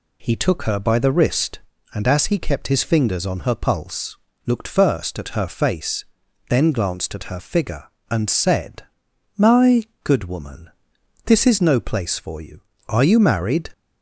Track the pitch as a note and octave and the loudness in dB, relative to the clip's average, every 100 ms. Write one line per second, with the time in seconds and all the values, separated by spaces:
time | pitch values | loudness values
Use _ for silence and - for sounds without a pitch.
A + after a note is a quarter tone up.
0 | _ _ - A2+ - - A2+ G2+ G2+ A#2 | _ _ -4 0 0 0 -2 -2 0 2
1 | C3+ D3+ A#2+ - - - - _ _ G#2 | 2 2 0 -2 -8 -10 -20 _ _ -4
2 | G#2 D3+ - G3+ - C#3+ - C3+ - D#3+ | 0 0 0 0 0 0 0 -2 2 2
3 | B2 F2+ F#2+ F#2 B2 A#2 - F2+ D#2+ - | 2 -2 -4 -4 -4 -2 -2 -2 -6 -12
4 | - - _ _ - A#2+ - - F#3 E2+ | -12 -16 _ _ -4 -4 -2 2 2 2
5 | - - - A2+ F#2 - C#3+ E2 - - | -6 -10 -6 -4 -6 -2 -2 -2 -6 -10
6 | - _ _ _ _ A#2+ D#3+ B2 G2 F2+ | -12 _ _ _ _ 2 2 2 -2 -4
7 | - G2 - F2+ - E3+ D3+ D2 - _ | -8 -10 -10 -12 -4 -4 -4 -12 -16 _
8 | _ A2+ G#2+ - F#3 B2+ - - - _ | _ -2 -2 0 0 0 -2 -18 -20 _
9 | _ _ _ - G#3+ A#3+ B3+ B3 - _ | _ _ _ 2 4 6 4 4 0 _
10 | - C3+ F2+ F2+ C#2+ C2+ E2 _ _ _ | 0 0 0 -10 -10 -16 -20 _ _ _
11 | _ _ - A3+ B3+ G#3+ E3+ B2+ - G2+ | _ _ 2 4 4 4 2 2 0 -4
12 | F2 - - D#2+ D#2 D#2 _ _ - A2 | -4 -8 -8 -12 -12 -18 _ _ -4 2
13 | C#3+ A3+ F#3+ F#2 F#2 D#3 D#3+ - _ _ | 4 4 4 2 0 -4 -6 -18 _ _